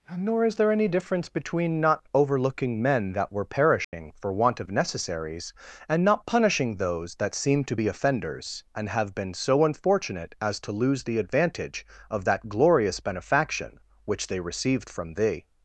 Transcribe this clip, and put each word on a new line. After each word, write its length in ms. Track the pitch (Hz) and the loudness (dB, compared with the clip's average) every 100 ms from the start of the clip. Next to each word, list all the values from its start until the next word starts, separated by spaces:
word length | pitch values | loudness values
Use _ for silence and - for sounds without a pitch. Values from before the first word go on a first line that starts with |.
| - 175 | -10 -4
Nor 280 | 196 226 | -2 2
is 100 | 226 | 2
there 160 | 220 214 | 4 2
any 160 | 214 214 | 4 2
difference 420 | 175 - 180 - | 0 0 -4 -2
between 500 | 160 - 170 170 160 | -6 -2 0 0 2
not 240 | 156 151 _ | 4 2 _
overlooking 680 | 139 143 139 131 - 127 110 | 4 4 4 2 0 -2 0
men 320 | 127 131 98 | 2 2 0
that 180 | 95 98 | -2 -2
were 140 | 101 | -2
perishing 680 | 101 - 156 123 - 85 78 - | -2 2 4 4 -2 -10 -12 -6
for 140 | 101 | -4
want 260 | 95 120 117 | 2 2 2
of 120 | 90 | -2
necessaries, 840 | 107 175 - - 82 80 82 - - - - - | -2 -2 -4 -4 -4 -4 -8 -12 -18 -20 -18 -2
and 160 | 160 | 2
not 220 | 190 214 | 4 2
punishing 520 | - 233 220 - 123 98 | 2 2 2 2 -2 0
those 360 | 92 85 85 - | -2 -2 -6 -4
that 180 | 101 | -4
seem 300 | - 139 143 | -2 2 2
to 100 | 135 | 2
be 160 | 117 107 | 0 0
offenders, 760 | - 139 127 87 65 - - _ | 0 0 0 -4 -8 -10 -14 _
and 140 | 110 104 | -10 -4
have 260 | 113 101 | -2 -2
been 200 | 98 95 | -4 -6
so 320 | 87 - 135 | -4 0 4
unfortunate 720 | 156 147 185 196 - 92 82 - | 2 2 0 0 -2 -8 -10 -6
as 200 | 107 98 | -4 -4
to 100 | - | -8
lose 320 | 107 127 135 | -2 0 0
the 160 | 127 113 | -2 -2
advantage 680 | 98 131 170 - 76 - - - - | 0 0 0 -2 -10 -10 -16 -20 -8
of 140 | 104 | -2
that 260 | 98 98 113 | 0 -2 -2
glorious 520 | 104 160 156 101 - | 2 4 4 2 -2
benefaction 840 | 110 92 - 139 156 - - - _ _ | -6 -8 0 0 0 -6 -8 -14 _ _
which 240 | - 98 - | -6 -4 -4
they 140 | 95 | -4
received 480 | 87 - 131 127 - | -6 -4 0 -2 -4
from 240 | - 85 | -10 -8
thee. 320 | 82 110 80 _ _ | 0 0 0 _ _